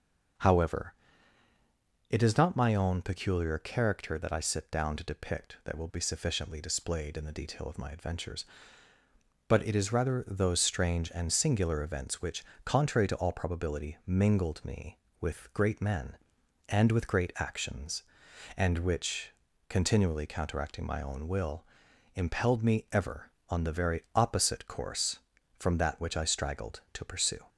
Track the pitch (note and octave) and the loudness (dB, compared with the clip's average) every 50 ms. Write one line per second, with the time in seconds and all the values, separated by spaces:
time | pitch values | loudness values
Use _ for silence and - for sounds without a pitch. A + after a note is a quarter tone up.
0 | _ _ _ _ _ _ _ _ - G2 F#2 F2 E2+ D#2+ - - - - _ _ | _ _ _ _ _ _ _ _ 6 6 6 6 4 2 -2 -8 -8 -12 _ _
1 | _ _ _ _ _ _ _ _ _ _ _ _ _ _ _ _ _ _ _ _ | _ _ _ _ _ _ _ _ _ _ _ _ _ _ _ _ _ _ _ _
2 | _ _ - G#2+ A#2 A2+ G#2+ - D#3 F3+ - B2+ B2 A#2 G#2+ G2+ F#2+ F#2 F2+ F2+ | _ _ 2 4 4 4 6 4 4 4 4 2 2 4 4 4 2 2 2 0
3 | - - F2+ - - G2+ F#2 F2 E2+ D#2+ D#2 D#2 _ - - B2+ A#2 G#2+ F#2+ - | -2 -4 -6 -4 -2 0 0 0 0 0 -2 -4 _ -4 -2 0 0 0 0 -2
4 | - - D#2+ D#2 - - D#2+ D#2+ D#2 - - D#2 - _ - D#2 D2+ D2+ D2+ D#2 | -4 -4 -2 -2 0 0 -2 -2 -2 -2 -4 -4 -6 _ -2 -2 0 0 -2 -4
5 | E2+ - D#2+ _ - - E2 - - _ - - _ - - D2+ E2 E2+ - F2 | -4 -8 -8 _ -4 -6 -6 -6 -6 _ -20 -14 _ -8 -6 -6 -6 -6 -6 -4
6 | - - - - - E2+ - - D#2 E2 D#2+ D2+ D2+ D#2+ - - - - E2+ D#2+ | -4 -4 -4 -2 -2 -2 -2 -2 -6 -6 -8 -10 -6 -4 -4 -4 -2 -2 -2 -2
7 | D2+ D2+ D2+ D#2 D2+ D2+ D2+ - D2+ D2+ - - - C#2+ - - - C#2+ D2+ - | -2 -6 -6 -6 -8 -6 -6 -8 -8 -8 -8 -8 -8 -6 -6 -6 -8 -8 -10 -8
8 | - - F2 F2+ - - - - - - - - - - - - - _ _ _ | -6 -6 -4 -4 -6 -8 -10 -10 -12 -12 -16 -20 -20 -20 -20 -20 -20 _ _ _
9 | _ _ _ _ _ _ _ _ _ _ A2+ G#2 - A2+ G#2 G#2 G2 G2+ A#2 A#2+ | _ _ _ _ _ _ _ _ _ _ 6 6 6 4 2 2 2 2 2 2
10 | B2+ C3 B2+ B2 - - G2 F#2+ G2 F2+ F2 - - - - - F#2 F2 F2 E2+ | 2 2 0 -2 -2 -4 0 2 4 4 4 4 2 0 2 2 2 2 2 0
11 | E2 - - E2+ F2 E2 - - - D#3 C3 G#2 F2+ E2 D#2+ D2+ D2 D2+ D2+ C#2 | 0 -2 -4 -4 -2 0 0 2 2 2 2 2 2 0 0 -2 -2 -4 -6 -8
12 | C2 C2+ - - - E2 - - - - - - - - - C3 D3 C#3+ - B2 | -6 -8 -6 -4 -4 -6 -6 -8 -14 -14 -20 -14 -6 0 2 2 2 4 2 2
13 | G2+ F#2+ - - F2+ F2 - - - E2+ F2 E2 E2 D#2 D2 D2+ D2+ D2+ D#2+ - | 2 2 0 0 -2 -2 -2 -2 -6 -6 -4 -4 -4 -4 -4 -4 -6 -8 -10 -10
14 | _ - F2+ F#2 G2+ G#2 G#2 G2 F2+ D#2+ D2+ - - - - - - D#2 - _ | _ 0 4 6 6 6 6 4 2 -2 -4 -6 -10 -10 -10 -10 -12 -14 -16 _
15 | _ _ _ _ - E2 - - - - _ - G2+ G#2+ G#2+ - G2 G#2 G#2 D#2 | _ _ _ _ -4 -4 -4 -4 -14 -10 _ 2 2 2 2 0 0 0 0 -2
16 | B1+ - - - _ _ _ _ _ _ _ _ _ - - G#2 A2 A2+ A2+ A#2 | -4 -8 -14 -18 _ _ _ _ _ _ _ _ _ 0 4 4 6 6 4 2
17 | - - - F#2+ F2+ F2 - - - - - - - - - - D2 D#2+ - - | 0 2 0 0 0 0 -4 -6 -6 -6 -4 -6 -6 -6 -6 -10 -8 -8 -10 -10
18 | - _ _ _ - - - - - - - - G2 F2+ E2+ D#2+ E2+ F#2 E2+ - | -10 _ _ _ -20 -20 -20 -20 -18 -16 -2 2 2 4 4 4 2 0 0 0
19 | - - - - - - _ _ _ _ _ _ _ _ - G2 F2 - A#2 G#2+ | -2 -4 -6 -6 -10 -12 _ _ _ _ _ _ _ _ 0 2 4 6 6 4
20 | G2 F2 D#2+ D2+ D2+ - - - D#2 - - D2 C#2+ C#2 - - E2+ D2+ D2 C#2+ | 4 4 2 -2 -4 -6 -4 -6 -6 -4 -4 -6 -6 -6 -6 -8 -6 -6 -4 -6
21 | D2 C#2 C2+ C2 D2+ E2 F#2 G2 F2+ D2+ D2 E2 _ _ _ _ _ _ _ _ | -6 -6 -8 -8 -4 -2 -2 -2 -2 -2 -4 -8 _ _ _ _ _ _ _ _
22 | _ _ _ F#2+ F2+ D#2+ - - - A#2+ B2+ A2+ A2+ A#2 A2 A2 - _ - G#2 | _ _ _ -2 -2 -2 0 2 2 2 2 4 4 2 2 2 0 _ 0 0
23 | F#2+ - - - - _ _ _ _ _ F2 E2+ E2 E2 D#2+ F2+ F2 E2+ E2 E2 | 0 0 -8 -10 -14 _ _ _ _ _ -2 0 0 0 0 0 0 0 0 -2
24 | _ _ _ A2 A#2 - - G2 - - - - - - - - C2+ - - - | _ _ _ 2 2 2 2 0 0 0 0 -4 -12 -12 -8 -8 -6 -6 -4 -4
25 | - - - - _ _ _ _ _ _ _ _ - F2+ F2 D#2+ E2+ D#2 - - | -4 -4 -4 -8 _ _ _ _ _ _ _ _ 0 0 2 4 2 0 0 -2
26 | E2 E2 - D#2+ D#2+ - - - - C#2+ C#2+ - A1 A1 - - _ _ _ - | -6 -4 -2 -2 -2 -2 -2 -2 -2 -4 -4 -6 -8 -10 -10 -14 _ _ _ -14
27 | - - - - - - - - - - _ | -12 -10 -4 -2 -2 -2 -2 -6 -14 -20 _